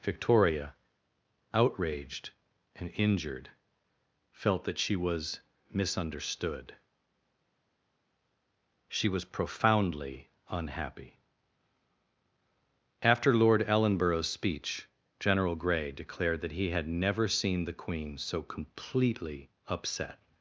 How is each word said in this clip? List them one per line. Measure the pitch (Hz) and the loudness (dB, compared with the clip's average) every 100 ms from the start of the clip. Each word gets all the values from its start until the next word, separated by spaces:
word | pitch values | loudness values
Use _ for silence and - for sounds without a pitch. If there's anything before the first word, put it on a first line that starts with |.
Victoria, | - 85 - 117 92 76 73 - _ _ _ _ _ _ _ | -6 -4 4 6 6 2 -6 -14 _ _ _ _ _ _ _
outraged | 110 123 - 82 73 69 - - _ _ _ _ | 2 2 2 -4 -4 -8 -12 -14 _ _ _ _
and | - - | -10 -8
injured, | - 107 95 73 65 67 _ _ _ _ _ _ _ _ | 0 2 2 -2 -8 -12 _ _ _ _ _ _ _ _
felt | - 107 92 | -2 0 2
that | - 85 | -2 -4
she | - | -2
was | 95 87 85 78 - _ _ _ | 0 0 0 -4 -10 _ _ _
misunderstood. | 95 92 - 82 73 - - 85 69 64 - _ _ _ _ _ _ _ _ _ _ _ _ _ _ _ _ _ _ _ _ _ | -2 0 -2 -4 -6 -8 -4 -4 -4 -12 -20 _ _ _ _ _ _ _ _ _ _ _ _ _ _ _ _ _ _ _ _ _
She | - 104 | 4 6
was | 95 | 6
profoundly | - - 85 - 113 110 92 73 69 67 - _ _ | 2 -2 -2 4 6 6 4 0 -8 -10 -16 _ _
unhappy. | 90 78 73 71 - - _ _ _ _ _ _ _ _ _ _ _ _ _ _ _ _ _ _ _ | -4 -4 -4 -6 -8 -18 _ _ _ _ _ _ _ _ _ _ _ _ _ _ _ _ _ _ _
After | 117 120 143 | 2 4 4
Lord | 117 113 107 101 | 6 6 4 4
Ellenborough's | 110 110 95 87 82 78 | 2 4 4 2 2 -2
speech, | - 104 76 - - - _ _ _ | -4 -4 -4 -8 -10 -12 _ _ _
General | 101 98 92 | 0 2 2
Grey | 85 87 82 73 | 0 0 0 -2
declared | 67 80 - 85 82 | -8 -14 -2 -2 0
that | 82 | -4
he | 80 92 | -4 -2
"had | 87 78 | -2 -2
never | 85 95 104 110 | 0 0 0 -2
seen | - 98 90 | 0 0 -2
the | 82 | -2
Queen | 82 - 82 76 71 | -6 -6 -6 -6 -10
so | - 85 | -6 -6
completely | 73 - 78 - - 131 127 - 82 71 69 _ - | -6 -10 -10 -14 -4 0 0 0 -8 -10 -14 _ -8
upset." | 87 - - 78 - _ _ | -6 -6 -8 -8 -10 _ _